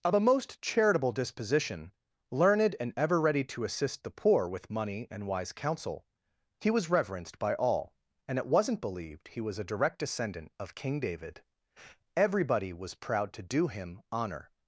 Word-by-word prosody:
Of 175 +3 +4
a 205 - +6
most 255 +3 +3
charitable 205 - +4
disposition, 120 - -1 0.4
learned 200 - +5
and 120 -1 -4
ever 155 +6 +3
ready 155 -3 +4
to 120 -3 -5
assist 105 - -3
the - - -7
poor - - +4
with 95 +3 -9
money 110 +1 -4
and 105 -2 -8
wise 95 -2 -3
counsel, 155 +2 -4 0.6
he 215 - +3
was 225 -7 +1
reverenced 95 - 0
by - - 0
all, - - 0 0.3
and 130 -1 -2
it - - -4
wasn't 210 - +3
believed 80 -5 -8
he 120 - -8
was 110 -2 -5
a 105 - -4
direct - - 0
descendant 90 -10 -4
of - - -10
King 140 +2 -4
David. 85 -8 -6 0.7
Everybody 180 - +3
was 90 +1 -10
proud 100 -1 -2
to 110 - -12
do 145 - +1
him 95 - -10
honor. 115 -9 -5
120 Hz, 170 wpm, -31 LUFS, -, 0.7 s, a